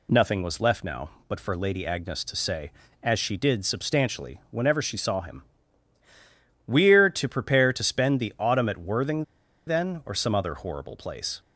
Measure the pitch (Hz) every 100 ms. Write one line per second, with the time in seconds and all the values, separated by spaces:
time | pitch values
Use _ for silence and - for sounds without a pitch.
0 | - 120 107 101 87 - 117 113 87 64
1 | 78 - _ 101 - 87 98 92 82 87
2 | 85 - - - - 82 73 - - _
3 | 120 110 - 98 143 120 92 95 - 151
4 | 127 - 65 67 _ 110 131 151 - 101
5 | - 95 85 69 - _ _ _ _ _
6 | _ - - _ _ _ - 131 196 202
7 | 196 - 135 135 - 135 127 123 - -
8 | 131 135 107 - 113 127 113 92 85 113
9 | 135 156 151 _ _ _ - 165 180 170
10 | - 104 120 101 90 71 95 73 69 57
11 | 90 69 - - _